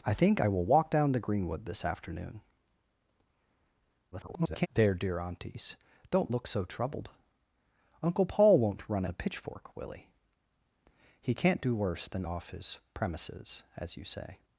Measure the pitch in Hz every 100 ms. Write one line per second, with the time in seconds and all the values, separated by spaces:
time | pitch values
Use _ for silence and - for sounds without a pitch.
0 | - 101 185 214 107 95 87 147 156 151
1 | 147 127 104 104 87 82 107 87 85 -
2 | - 85 90 104 _ _ _ _ _ _
3 | _ _ _ _ _ _ _ _ _ _
4 | _ 90 - - 170 - 175 - 107 90
5 | 98 85 87 87 - - - - _ _
6 | - 190 - 117 - 107 90 - 123 101
7 | 107 _ _ _ _ _ _ _ _ _
8 | 165 180 185 - 214 170 110 92 - 101
9 | 90 - - - - - - - - -
10 | - _ _ _ _ _ _ _ _ _
11 | _ _ - 117 180 - 127 113 98 85
12 | - 92 85 85 - 85 87 - _ -
13 | 117 - - - - - - - 87 -
14 | - - - - _